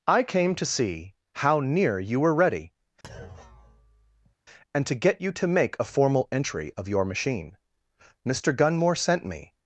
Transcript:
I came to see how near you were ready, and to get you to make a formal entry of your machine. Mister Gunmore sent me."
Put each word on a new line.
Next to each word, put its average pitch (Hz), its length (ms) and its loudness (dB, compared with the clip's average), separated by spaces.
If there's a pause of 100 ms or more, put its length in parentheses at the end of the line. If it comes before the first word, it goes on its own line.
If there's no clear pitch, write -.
I 214 160 4
came 185 320 0
to 175 100 -4
see 92 480 -4 (220)
how 147 240 2
near 139 400 0
you 110 200 -2
were 160 140 2
ready, 127 400 0 (2000)
and 139 100 2
to 139 100 -2
get 165 260 2
you 185 120 -2
to 185 140 -2
make 170 320 2
a 117 80 -2
formal 135 420 2
entry 104 460 -4
of 98 140 -10
your 98 160 0
machine. 95 520 -6 (680)
Mister 127 260 0
Gunmore 165 460 2
sent - 280 0
me." 85 280 -10 (120)